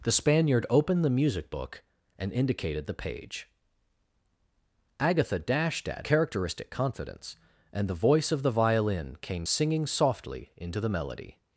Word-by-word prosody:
The 115 - +1
Spaniard 150 -3 +4
opened 170 +3 +3
the 145 - +3
music 125 - 0
book - - -9 0.3
and 95 +2 -5
indicated 100 - -2
the - - -4
page. - - -9 1.5
Agatha 155 +2 +2
dashed 150 +6 -1
at - - -7
characteristic 140 - 0
confidence, - - -5 0.4
and 100 -1 -2
the 95 - -3
voice 150 - +4
of 150 -4 -1
the 140 - +3
violin 105 - +1
came 85 -3 -6
singing 155 - +1
softly 135 -6 -1
into 85 +5 -6
the 115 0 -1
melody. 85 -5 -6
125 Hz, 140 wpm, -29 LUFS, 95-150 Hz, 1.5 s, Spaniard